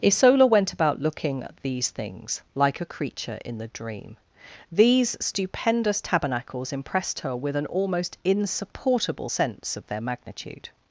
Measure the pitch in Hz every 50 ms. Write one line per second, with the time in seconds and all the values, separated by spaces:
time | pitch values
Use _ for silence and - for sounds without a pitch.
0 | - 202 196 - - 254 269 269 262 247 220 208 196 185 - - 160 151 - -
1 | 135 156 - - - 147 135 131 - - - _ - 135 127 127 123 - _ -
2 | 110 104 95 - - - - - _ _ _ 135 139 139 139 - 170 _ - -
3 | 151 - _ - - - 110 - - - 117 110 113 113 - - 117 113 110 104
4 | - - 110 _ _ _ _ _ - - - - - _ 165 175 226 240 247 254
5 | 247 - - - - - - - 190 185 - - - 233 226 233 226 214 202 -
6 | - - - 170 - 139 127 120 - - - 127 131 - 147 135 135 - - 185
7 | - - - - - 139 123 123 131 143 139 143 147 - - 185 196 190 180 175
8 | 175 - - _ _ 180 196 208 208 196 - - 196 _ _ - - 262 247 233
9 | - - - - 117 117 - - 160 123 104 - - - - 107 - _ 104 110
10 | 113 123 123 - _ - 98 - - - - - - - _ _ _ _